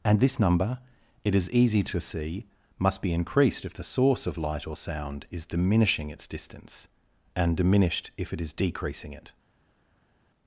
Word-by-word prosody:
And 105 -1 +4
this 135 +1 +5
number, 95 +5 +2 0.4
it 105 -2 +1
is 90 -2 +2
easy 120 -4 +4
to - - -2
see, 80 +8 -4 0.3
must 95 0 +1
be 90 - -1
increased 105 +11 +2
if - - -9
the - - -10
source 130 0 +3
of - - -3
light 75 -2 -4
or 80 0 -7
sound 75 -3 -5
is 85 -2 -7
diminishing 90 -3 +2
its 75 - -6
distance, - - -6 0.5
and 85 -2 +1
diminished 90 0 +3
if - - -6
it - - -5
is 80 -2 -3
decreasing 85 -3 -3
it. 70 - -17
90 Hz, 165 wpm, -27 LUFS, 80-105 Hz, 0.5 s, this